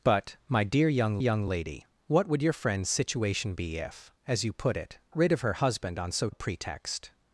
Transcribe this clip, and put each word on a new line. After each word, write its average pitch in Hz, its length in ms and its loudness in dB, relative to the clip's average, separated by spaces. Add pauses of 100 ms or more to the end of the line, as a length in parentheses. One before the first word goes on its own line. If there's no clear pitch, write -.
"But, 104 340 2 (100)
my 113 160 2
dear 139 260 4
young 110 320 2
young 107 320 0
lady 80 380 -4 (200)
what 180 220 2
would 151 140 0
your 160 100 4
friend's 98 380 -2
situation 101 640 -2
be 82 240 -4
if, - 340 -10 (140)
as 123 180 0
you 110 80 -2
put 117 240 0
it, - 220 -8 (160)
rid' 170 160 4
of 160 100 2
her 110 120 0
husband 98 480 -2
on 87 100 -4
so 110 180 -2
a - 60 -6
pretext?" - 760 -8 (240)